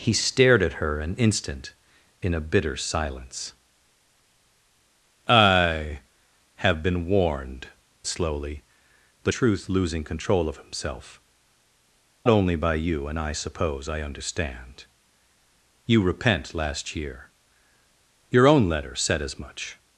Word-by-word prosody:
He 115 - +1
stared 125 +4 +6
at - - -2
her 75 -1 -2
an 80 +5 -6
instant 105 - -1 0.5
in 85 - -1
a 80 -2 -5
bitter 80 - 0
silence. 65 -6 -5 1.7
"I 85 -9 +5 0.7
have 85 -4 +3
been 90 0 -1
warned," 75 -9 -1 0.4
slowly, 75 -1 -5 0.6
but - - +1
truth 105 -6 0
losing 90 -4 -1
control 80 +1 -1
of - - -10
himself, - - -10 1.1
"only 95 -6 +4
by 85 0 0
you 80 -2 -3
and 75 +2 -7
I 75 -2 -4
suppose 70 -2 -5
I 80 -1 -5
understand! 65 -3 -8 1.0
You 115 -2 +5
repent 90 -2 0
last - - -5
year. 70 -6 -10 1.0
Your 125 +2 +8
own 145 - +6
letter 75 -5 -4
said - - +1
as - - -7
much. - - -11
80 Hz, 115 wpm, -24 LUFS, 75-95 Hz, 1.7 s, Your